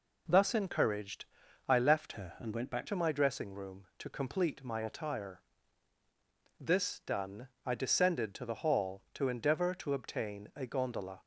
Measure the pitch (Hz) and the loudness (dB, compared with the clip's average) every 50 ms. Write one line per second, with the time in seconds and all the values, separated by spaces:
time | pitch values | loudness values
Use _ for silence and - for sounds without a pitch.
0 | _ _ _ _ _ - 160 190 202 - - 220 202 175 - - 139 113 104 104 | _ _ _ _ _ 6 6 6 6 6 0 0 0 0 2 2 4 4 2 0
1 | 101 101 - _ - _ _ _ - - - _ _ - 131 123 123 143 151 151 | -4 -8 -12 _ -14 _ _ _ -20 -20 -20 _ _ 4 4 6 8 6 6 4
2 | - - - 110 95 85 - - - 113 104 113 123 143 - 123 127 - 208 180 | 2 -10 -10 -8 -8 -10 -10 -6 -6 -4 -2 -4 -4 -2 -4 -6 -4 -4 -2 0
3 | 170 160 151 147 147 135 127 - 120 101 98 101 98 95 92 98 98 _ _ _ | 0 0 2 4 2 2 2 -2 -8 -6 -6 -8 -8 -8 -10 -12 -16 _ _ _
4 | - 135 - - 135 127 - 190 180 160 - - 131 123 113 113 110 110 - - | -12 -10 -4 -4 -6 -2 0 0 0 0 0 -4 -8 -4 -2 -2 -2 -4 -4 -6
5 | 160 151 139 113 101 98 92 - _ _ _ _ _ _ _ _ _ _ _ _ | -4 -4 -2 -2 -4 -6 -10 -12 _ _ _ _ _ _ _ _ _ _ _ _
6 | _ _ _ _ _ _ _ _ _ _ _ _ 139 117 175 196 - - - - | _ _ _ _ _ _ _ _ _ _ _ _ 0 0 0 0 0 -4 -8 -10
7 | _ - 123 101 98 98 98 104 127 - _ _ _ 131 123 - 135 - - - | _ -4 -2 -2 -2 -4 -6 -10 -12 -14 _ _ _ -4 -2 -2 0 -2 2 2
8 | 180 185 175 127 113 104 98 - 127 104 113 - - 156 139 110 95 95 98 98 | 4 2 4 0 -2 -2 -4 -2 0 0 0 2 2 2 4 4 2 0 -6 -10
9 | _ _ _ - 139 131 123 120 107 147 156 151 180 180 180 180 - 147 143 135 | _ _ _ -2 0 0 0 0 2 2 2 4 2 -2 -2 -4 -2 -2 -2 -2
10 | 110 - - 131 113 104 104 101 104 - _ 151 135 117 - 135 131 127 117 110 | -4 -4 -4 -2 -2 -2 -4 -8 -12 -12 _ -8 -8 -4 -2 -2 -2 0 -2 -4
11 | 95 92 95 92 _ | -4 -4 -8 -10 _